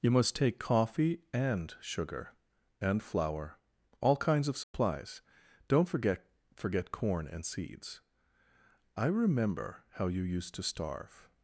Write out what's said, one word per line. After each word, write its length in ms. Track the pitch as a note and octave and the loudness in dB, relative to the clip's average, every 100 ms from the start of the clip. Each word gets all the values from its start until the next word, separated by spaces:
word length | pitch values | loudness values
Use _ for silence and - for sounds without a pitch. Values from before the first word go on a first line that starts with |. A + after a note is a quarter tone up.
You 60 | A#2+ | 6
must 260 | B2 A#2 | 6 4
take 220 | - C3 - | 2 0 0
coffee 640 | - A#2 A2+ - D#3 E3+ _ | 2 4 4 2 0 0 _
and 440 | B2 C3+ G2+ D#2+ - | -2 0 -2 -4 -10
sugar 560 | - - D#2 B1+ - _ _ _ _ _ | -8 -4 -4 -6 -10 _ _ _ _ _
and 220 | G2 G#2 | 0 0
flour, 560 | - G2 D#2 D#2 D2+ - _ _ _ _ | 0 0 0 -2 -8 -14 _ _ _ _
all 160 | B2 C#3+ | 2 4
kinds 320 | - D3+ C#3+ | 2 2 0
of 80 | - | -4
supplies. 640 | - - A2 C#2 - - _ _ _ _ _ | -10 -2 0 0 -10 -18 _ _ _ _ _
Don't 220 | C#3 F3 | 4 4
forget 340 | - A2+ F2+ _ _ _ - | 2 0 0 _ _ _ -6
forget 340 | G2+ F#2 - | -2 -2 -2
corn 380 | - G#2+ F2 D#2 | -4 0 0 -2
and 160 | E2 | -8
seeds. 560 | - - E2 - - - _ _ _ _ _ _ _ _ _ - | -8 -8 -8 -10 -16 -18 _ _ _ _ _ _ _ _ _ -2
I 120 | B2 | 0
remember 760 | G#3 A3+ C3 A2 F2+ - - _ - | 2 2 4 2 0 -6 -10 _ -4
how 120 | F#2 | -2
you 160 | F#2 | 0
used 300 | F#2 F2+ - | -2 -2 -4
to 100 | - | -6
starve. 680 | - - D#2 C2+ - - - _ | -6 -4 -6 -6 -12 -20 -20 _